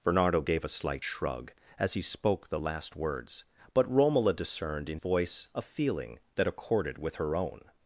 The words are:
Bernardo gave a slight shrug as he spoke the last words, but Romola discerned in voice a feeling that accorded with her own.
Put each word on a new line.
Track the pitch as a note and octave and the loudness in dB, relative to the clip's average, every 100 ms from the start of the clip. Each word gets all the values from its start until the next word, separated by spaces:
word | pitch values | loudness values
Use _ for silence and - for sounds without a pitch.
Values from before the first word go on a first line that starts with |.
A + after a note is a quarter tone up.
Bernardo | F2+ F#2 F2+ E2+ | 4 4 4 4
gave | D2 D#2+ | 2 0
a | D2+ | 0
slight | - D#2 C#2 | -4 -4 -4
shrug | - - D2 B1 B1+ - - - | -6 -4 -4 -4 -10 -18 -20 -4
as | F#2+ | -2
he | G2 | 0
spoke | - - G#2+ F#2+ - | -4 0 0 0 -2
the | D#2 | -4
last | D#2 D#2 - | -2 -4 -8
words, | D#2+ D#2 C2+ A#1 - - _ - | -6 -4 -4 -8 -10 -10 _ 0
but | C3 B2+ | 2 4
Romola | B2+ D3 C#3+ G#2+ | 4 6 6 4
discerned | E2+ E2+ - D#2+ D2+ D2+ | 2 -4 -4 -4 -4 -4
in | |
voice | D#2+ F2+ F2+ F2 - - | -6 2 2 2 -4 -6
a | - | -8
feeling | - - C#3+ E2 A#1 A#1 _ | -8 -2 0 0 -6 -12 _
that | - F#2+ | 0 0
accorded | - - A2 C#2+ C2+ | -2 0 0 0 -4
with | D#2 - | -6 -2
her | D2+ | -2
own. | D#2+ F2 - - _ | 0 -2 -6 -20 _